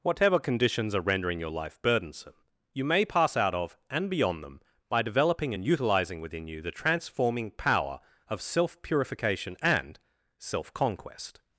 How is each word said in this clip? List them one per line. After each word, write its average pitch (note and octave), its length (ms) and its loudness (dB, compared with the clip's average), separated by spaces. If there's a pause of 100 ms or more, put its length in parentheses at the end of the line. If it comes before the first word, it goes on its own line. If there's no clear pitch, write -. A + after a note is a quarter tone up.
Whatever F3+ 360 4
conditions A#2 560 2
are F#2+ 60 2
rendering F2+ 380 0
your E2 120 -4
life D#2 320 -6
burdensome, G#2+ 500 0 (400)
you C3 100 -4
may E3 220 2
pass E3+ 320 2
out G2 160 2
of F2 240 -4 (100)
and F3 220 -4
beyond F#2+ 340 0
them C#2 160 -14 (300)
by A#2 140 2
developing C3+ 500 2
and F#2+ 140 -4
utilizing G2 560 2
within D#2+ 260 -8
you D#2+ 140 -8
the E2+ 100 -4
transforming A#2+ 800 -2
power D2+ 480 0 (300)
of G#2 120 -4
self - 400 -2
purification A2+ 800 -2
and G#2 380 -2 (380)
self - 340 -6
conquest. - 720 -4 (160)